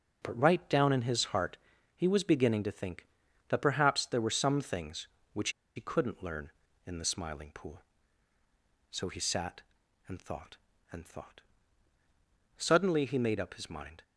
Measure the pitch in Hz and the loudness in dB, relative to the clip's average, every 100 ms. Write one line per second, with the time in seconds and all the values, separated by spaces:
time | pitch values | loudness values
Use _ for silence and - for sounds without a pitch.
0 | _ _ - 113 147 175 - 143 143 131 | _ _ -10 2 4 4 2 4 6 4
1 | 120 120 - 98 87 - _ _ _ _ | 2 -2 0 0 -2 -6 _ _ _ _
2 | 175 196 180 143 123 107 101 - 92 85 | 2 2 4 4 4 4 -2 -6 -8 -10
3 | _ _ _ _ _ 123 147 131 143 - | _ _ _ _ _ 0 2 4 4 4
4 | - 127 113 - 139 143 - 92 78 85 | -2 0 0 0 2 0 -2 -6 -6 -12
5 | - _ _ - 107 - _ - - - | -14 _ _ -6 -6 -6 _ -14 -2 -2
6 | 123 87 90 78 73 _ _ _ - 85 | -2 -6 -8 -8 -10 _ _ _ -10 -6
7 | 82 - 82 73 76 - 78 78 _ _ | -4 -4 -6 -8 -12 -14 -16 -16 _ _
8 | _ _ _ _ _ _ _ _ _ - | _ _ _ _ _ _ _ _ _ -8
9 | 90 90 - 95 87 - _ _ _ _ | -6 -4 -2 -2 -4 -10 _ _ _ _
10 | - 90 - 71 73 - _ _ _ 82 | -14 -14 -10 -10 -10 -20 _ _ _ -16
11 | 80 - - - _ _ _ _ _ _ | -14 -16 -16 -20 _ _ _ _ _ _
12 | _ _ _ _ _ _ - 170 185 160 | _ _ _ _ _ _ 4 4 6 2
13 | 135 139 117 104 90 - - 80 76 80 | 2 0 2 0 -4 -10 -12 -12 -12 -18
14 | _ | _